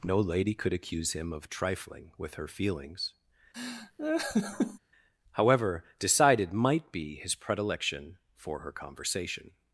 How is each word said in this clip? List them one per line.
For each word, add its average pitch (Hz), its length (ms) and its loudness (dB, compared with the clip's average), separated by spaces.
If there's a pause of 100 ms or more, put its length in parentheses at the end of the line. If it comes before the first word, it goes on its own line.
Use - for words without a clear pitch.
No 92 140 4
lady 95 380 4
could - 180 0
accuse 82 400 -2
him 82 180 -4
of 76 180 -10
trifling - 680 -4
with 85 200 -8
her 76 120 -6
feelings, 85 640 -4 (2250)
however 107 540 4 (120)
decided 104 540 6
might 127 400 2
be 76 240 -4
his - 180 -6
predilection 92 840 -4 (160)
for 76 260 -8
her 71 120 -8
conversation. 71 800 -6 (220)